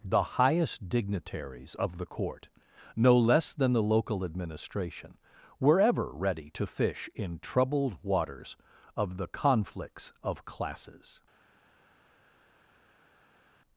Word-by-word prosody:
The 95 - +3
highest 130 - +2
dignitaries 85 - -4
of 90 -3 -3
the 90 - -5
court - - -6 0.5
no 125 +2 +7
less 125 +6 +5
than 130 -3 +2
the 115 -3 +4
local 110 -2 +1
administration 85 -2 -7 0.4
were 150 +7 +6
ever 225 +4 +4
ready 80 -3 -3
to - - -2
fish - - -2
in 85 -4 -6
troubled 130 - +1
waters - - -2 0.4
of 95 -3 -2
the 95 -1 -4
conflicts 125 - -1
of - - -5
classes. - - -9
105 Hz, 110 wpm, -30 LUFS, 90-130 Hz, 0.5 s, no